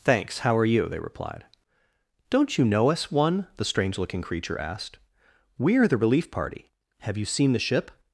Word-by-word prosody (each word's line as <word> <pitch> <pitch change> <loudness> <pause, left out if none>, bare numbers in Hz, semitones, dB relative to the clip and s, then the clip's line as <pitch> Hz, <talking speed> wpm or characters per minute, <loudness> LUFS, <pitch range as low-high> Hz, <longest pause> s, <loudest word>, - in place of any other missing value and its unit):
"Thanks; - - +2
how 115 -1 +2
are 115 - +4
you?" 115 0 +2
they - - -7
replied. - - -11 0.8
"Don't 280 +3 +2
you 140 - +5
know 110 +4 +4
us?" 165 +2 -1
one 165 +6 +1
the 105 - -4
strange 95 -1 -1
looking 90 -1 -5
creature 85 0 -6
asked. - - -8 0.6
"We're 220 - +4
the 130 - +2
relief 125 +9 +2
party. - - -7 0.3
Have 105 0 -6
you 105 - -4
seen 140 +5 +2
the 115 - +1
ship?" - - -1
120 Hz, 185 wpm, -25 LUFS, 105-165 Hz, 0.8 s, you